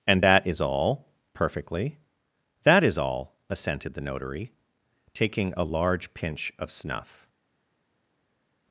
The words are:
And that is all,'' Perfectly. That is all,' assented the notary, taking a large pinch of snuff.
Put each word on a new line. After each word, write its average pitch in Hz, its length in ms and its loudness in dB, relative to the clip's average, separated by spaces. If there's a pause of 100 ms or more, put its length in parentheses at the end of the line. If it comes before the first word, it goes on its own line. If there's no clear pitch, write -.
And 95 160 6
that 95 260 6
is 87 160 -2
all,'' 76 460 0 (260)
Perfectly. 85 640 -4 (640)
That 175 180 6
is 95 160 2
all,' 67 380 -4 (140)
assented 73 440 -6
the 69 80 -10
notary, 67 500 -8 (640)
taking 104 420 -2
a 90 80 0
large 87 500 -2
pinch - 440 -8
of 85 140 -8
snuff. - 520 -10 (1500)